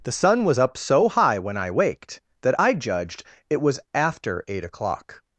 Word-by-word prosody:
The 125 - -6
sun 205 - +3
was 140 -7 +2
up 130 0 +2
so 140 +12 +3
high 105 - +3
when 100 +2 -6
I 95 -2 -4
waked - - -2 0.2
that - - +2
I - - +5
judged 85 -1 -5 0.3
it 150 - 0
was 145 -2 +1
after 160 +2 -2
eight 95 -3 -7
o'clock. 85 - -8
130 Hz, 190 wpm, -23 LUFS, 95-150 Hz, 0.3 s, I